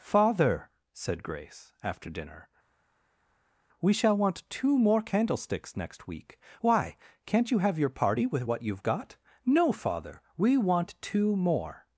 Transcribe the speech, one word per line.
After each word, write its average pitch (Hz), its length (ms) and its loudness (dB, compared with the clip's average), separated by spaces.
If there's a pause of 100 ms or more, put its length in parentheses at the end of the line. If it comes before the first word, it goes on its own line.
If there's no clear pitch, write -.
"Father," 180 680 2 (220)
said - 280 -6
Grace, - 520 -12 (100)
after 92 260 -8
dinner, 78 400 -14 (1300)
"we 190 100 4
shall 208 240 2
want 202 320 -2
two 277 300 0
more 220 240 4
candlesticks 196 760 -4
next - 300 -8
week." 80 320 -12 (220)
"Why, 226 380 0 (260)
can't 233 260 0
you 226 100 2
have 175 200 0
your 135 160 0
party 113 300 2
with 139 180 -2
what 117 220 -4
you've 101 200 -4
got?" 143 360 -4 (260)
"No, 302 260 4
father, 82 520 -4 (160)
we 233 180 4
want 180 460 0
two 208 340 0
more." 170 500 -2 (120)